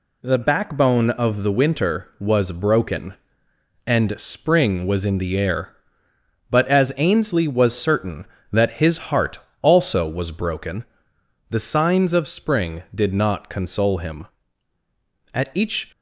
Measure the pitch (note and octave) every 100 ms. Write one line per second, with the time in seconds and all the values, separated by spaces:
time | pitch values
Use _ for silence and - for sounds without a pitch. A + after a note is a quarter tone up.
0 | _ _ B2+ B2+ A#2+ D#3 - C#3 C3+ B2
1 | A#2 A#2 A#2 G#2 G#2 G2+ D3+ D#3+ F#2 D#2
2 | - _ G2+ G#2+ F2+ E2+ G2+ A2 A2+ F2
3 | F2+ - _ _ _ _ _ _ - A#2
4 | G#2+ - - - - E3 A#2+ F2+ F#2 G2
5 | G2+ G2 F#2 F#2+ G2 D#2+ - _ _ _
6 | _ _ _ _ _ B2 B2 C#3 B2+ C3
7 | E3 A3 G#3+ E3+ D#3+ B2 A#2+ - - D3+
8 | F#2+ D2+ - _ _ G#2+ - - D#3+ E3
9 | - C#3 D2+ - _ _ C#3+ F3 - F#2+
10 | D#2+ E2+ E2+ D#2+ F2 D#2+ E2+ F#2 - _
11 | _ _ _ _ _ A2+ - D3+ E3 F#3
12 | F#3 F3 D3 - - C3 F2 E2 - G2
13 | G2+ G2 G#2+ G2 - G2+ F2+ - G2+ F#2
14 | E2 D2+ F2 _ _ _ _ _ _ _
15 | _ _ _ A#2 C#3 F3 G#3+ - - _